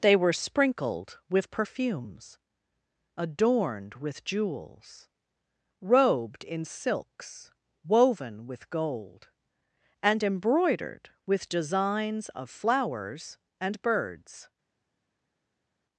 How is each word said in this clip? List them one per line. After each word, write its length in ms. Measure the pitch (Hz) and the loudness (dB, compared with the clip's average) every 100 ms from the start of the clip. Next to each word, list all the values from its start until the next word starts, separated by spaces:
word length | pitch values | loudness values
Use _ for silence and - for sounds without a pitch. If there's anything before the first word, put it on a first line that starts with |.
They 140 | 208 | 8
were 180 | 202 175 | 6 6
sprinkled 840 | 165 - - 277 - 127 87 95 - _ | 2 -2 2 2 2 -4 -4 -8 -20 _
with 220 | 185 - | 0 0
perfumes, 880 | - 214 - 254 160 113 87 - - _ _ _ _ _ _ _ | -4 -4 -2 -4 -4 -8 -16 -20 -20 _ _ _ _ _ _ _
adorned 800 | - 170 147 220 247 160 104 98 | -8 -8 2 2 4 0 -4 -10
with 280 | 120 147 - | -8 -8 -8
jewels, 840 | - 202 208 127 80 - - - - _ _ _ _ _ _ _ | -6 -2 -2 -4 -10 -18 -20 -20 -20 _ _ _ _ _ _ _
robed 640 | 190 254 262 135 113 - | 4 6 6 4 -2 -10
in 220 | - 165 | -8 -6
silks 840 | 165 - 254 185 - - - - - _ _ _ | -6 -6 -4 -4 -6 -18 -18 -18 -20 _ _ _
woven 600 | 156 220 254 208 127 107 | 2 6 6 4 -8 -10
with 240 | 117 127 - | -12 -12 -6
gold 600 | 165 160 123 101 92 - _ _ _ _ _ _ _ | -4 -2 -4 -10 -20 -20 _ _ _ _ _ _ _
and 180 | 202 214 | 2 2
embroidered 880 | 208 190 208 302 359 180 71 - - _ | 0 0 2 2 2 0 -4 -12 -20 _
with 240 | - 196 - | -2 -2 0
designs 800 | 175 151 190 196 208 214 220 - | -4 0 0 0 -2 -4 -6 -8
of 180 | - 131 | -12 -14
flowers 920 | - 214 262 214 117 98 143 - - _ _ | -4 0 2 0 -4 -8 -10 -14 -20 _ _
and 220 | 190 202 | -6 -4
birds. 680 | 240 214 104 82 - - - _ _ _ _ _ _ _ _ _ _ _ _ _ _ | -2 0 -2 -10 -18 -20 -20 _ _ _ _ _ _ _ _ _ _ _ _ _ _